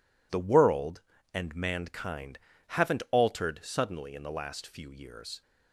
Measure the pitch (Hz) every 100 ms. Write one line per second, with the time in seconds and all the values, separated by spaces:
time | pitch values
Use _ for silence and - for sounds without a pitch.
0 | _ _ _ 92 92 143 131 71 76 90
1 | _ _ _ 95 87 82 90 90 85 -
2 | 98 76 69 65 _ _ _ - 165 120
3 | - 123 113 - 85 76 - - 117 85
4 | 69 71 73 78 71 - - - 73 67
5 | 65 57 - - _ _ _